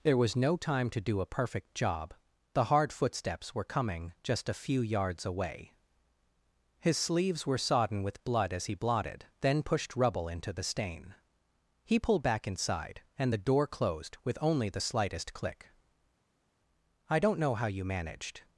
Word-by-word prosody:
There 150 -5 +6
was 120 -4 +4
no 135 +8 +4
time 135 -7 0
to 120 - -3
do 105 -5 0
a 90 - -3
perfect - - -4
job, - - -1 0.4
the - - +5
hard 150 0 +5
footsteps - - -2
were - - -2
coming, 85 -5 -3
just - - -1
a - - 0
few 135 -3 0
yards 95 -7 -1
away. 95 -1 -5 1.1
His 165 -5 +3
sleeves 175 0 +2
were 135 -3 +1
sodden 105 -3 +3
with 100 0 -5
blood 120 -3 +1
as 90 0 -3
he 110 - -3
blotted, 115 -1 -1 0.2
then 140 +2 +4
pushed 160 0 -1
rubble 120 -9 +2
into 85 0 -6
the - - -7
stain. 80 -2 -4 0.7
He 230 +1 +4
pulled 220 -4 +2
back 110 -1 +1
inside 95 -4 -3 0.2
and 130 -3 +1
the 110 - +1
door 135 +9 +4
closed 80 - -3
with 120 -2 -2
only 155 -9 +2
the - - -5
slightest - - -1
click. - - -8 1.4
"I 155 - +4
don't 205 -1 +3
know 145 -5 +3
how 115 0 0
you 95 -2 -4
managed 95 -4 -5
120 Hz, 170 wpm, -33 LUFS, 95-145 Hz, 1.4 s, There